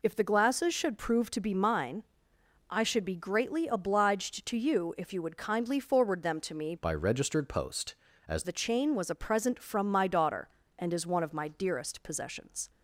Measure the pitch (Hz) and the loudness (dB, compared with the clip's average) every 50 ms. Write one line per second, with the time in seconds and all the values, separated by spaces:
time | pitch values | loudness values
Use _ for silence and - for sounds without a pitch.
0 | - 208 - - 202 196 208 208 214 240 254 - 339 - - - - 311 214 - | 0 0 0 0 0 4 4 6 6 4 4 2 0 0 0 0 -2 -2 -2 -2
1 | - - 233 233 233 - - 240 190 214 196 190 196 220 233 185 139 120 143 214 | 0 2 2 2 2 0 -4 -4 -2 0 0 2 2 2 2 2 -2 -2 -6 -10
2 | - _ _ _ _ _ _ _ _ _ _ _ _ _ 180 214 226 - - 233 | -10 _ _ _ _ _ _ _ _ _ _ _ _ _ 0 0 0 2 2 0
3 | 185 185 185 170 - 190 196 220 254 - - 330 330 294 240 202 175 196 202 208 | 0 0 -6 -6 -4 0 2 2 2 2 0 -2 0 0 -2 -2 0 2 4 4
4 | 208 202 202 196 - - - - _ - 240 226 226 302 302 185 170 170 - - | 4 4 2 0 -4 -8 -10 -10 _ -4 -4 -2 0 2 2 2 0 -2 -6 -6
5 | 180 - 196 185 160 165 165 - - - 214 226 240 233 277 277 254 - 269 254 | -8 -6 -4 -4 -4 -4 -6 -6 -4 -2 0 0 0 0 -2 -2 0 2 4 4
6 | 247 202 185 175 160 170 160 160 - - 156 156 151 156 170 165 - 85 80 73 | 4 4 2 0 0 -2 -2 -2 -4 -6 -6 -6 -4 -4 -6 -2 -2 -2 0 2
7 | 78 98 120 127 139 - - 156 143 - - 87 67 64 - - - - - _ | 2 2 2 2 0 0 0 0 -2 0 -4 -4 -4 -2 -6 -8 -8 -8 -12 _
8 | _ _ _ _ _ - 78 82 - 180 175 - - - 233 247 277 302 294 208 | _ _ _ _ _ -4 -2 -2 -2 -4 -6 -4 -2 0 0 2 2 2 0 0
9 | 175 - 160 _ - - 220 226 214 254 247 - - - - 208 196 202 202 190 | 0 -2 -4 _ -2 0 0 2 2 0 -2 -4 -8 -4 -2 0 0 2 2 2
10 | 190 190 185 175 156 151 104 90 - _ _ _ _ _ _ - 180 175 170 170 | 2 4 4 2 2 2 0 -4 -10 _ _ _ _ _ _ -4 -2 -2 -2 -2
11 | 165 170 175 175 165 151 147 156 151 156 151 _ 190 185 170 127 139 - - - | -2 0 0 0 0 -2 -4 -6 -6 -6 -6 _ -2 -2 -2 -2 -4 -8 -10 -10
12 | _ - 151 - - - - - - - _ - - - _ _ | _ -8 -6 -6 -6 -8 -10 -14 -16 -12 _ -12 -12 -12 _ _